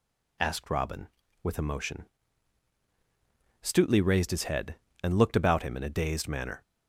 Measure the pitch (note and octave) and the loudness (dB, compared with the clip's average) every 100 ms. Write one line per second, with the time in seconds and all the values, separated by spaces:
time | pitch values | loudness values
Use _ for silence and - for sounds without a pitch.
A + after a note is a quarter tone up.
0 | _ _ _ _ E2 - - D2 C2 - | _ _ _ _ -4 -4 -4 -4 -2 -6
1 | - _ _ _ F2+ E2+ D2+ C#2+ - - | -14 _ _ _ -6 -4 -4 -4 -6 -10
2 | - _ _ _ _ _ _ _ _ _ | -16 _ _ _ _ _ _ _ _ _
3 | _ _ _ _ _ _ - - - A2 | _ _ _ _ _ _ 0 2 4 4
4 | F2+ F#2+ F2 E2+ - C#2+ - - _ _ | 6 4 2 -4 -2 -4 -6 -14 _ _
5 | F2 F#2 A2+ G#2+ F2 E2 - B1+ C#2+ D2+ | 0 4 4 4 4 2 0 -6 -4 -2
6 | D#2 D#2+ - C#2 B1 - _ _ | -2 -4 -4 -6 -6 -10 _ _